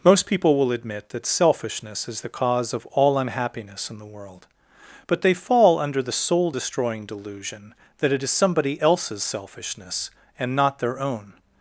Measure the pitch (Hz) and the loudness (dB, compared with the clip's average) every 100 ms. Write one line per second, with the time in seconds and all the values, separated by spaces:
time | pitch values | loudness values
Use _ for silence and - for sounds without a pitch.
0 | 175 190 - 185 170 139 131 120 113 104 | 6 6 2 2 4 4 2 -2 -6 -10
1 | - 123 - - 170 - 110 - 107 104 | -10 -10 -6 4 4 4 -4 -10 -10 -10
2 | - 110 - - 123 123 120 117 - - | -10 -10 -10 -2 0 0 -2 -8 -4 2
3 | 139 139 127 104 120 120 101 101 - 107 | 4 2 -2 -4 -6 -6 -12 -12 -12 -12
4 | 107 104 98 92 _ _ _ _ - - | -16 -16 -16 -18 _ _ _ _ -20 -20
5 | - 175 190 180 - 247 202 160 147 135 | -4 0 2 0 2 6 8 6 0 -2
6 | 123 - - 175 175 127 - - 120 110 | -2 -4 0 2 2 -2 -6 -2 -2 -4
7 | 104 104 104 101 98 107 101 _ _ _ | -8 -10 -10 -10 -12 -14 -18 _ _ _
8 | 143 135 131 - 196 156 139 156 156 175 | 0 0 -2 2 2 2 0 2 2 2
9 | - 101 - 107 98 - 98 - 90 - | -2 -8 -6 -6 -10 -14 -12 -12 -10 -10
10 | - _ _ - 127 135 139 135 120 131 | -10 _ _ -8 -4 2 0 2 -4 -2
11 | 139 113 101 - _ _ | -4 -4 -10 -20 _ _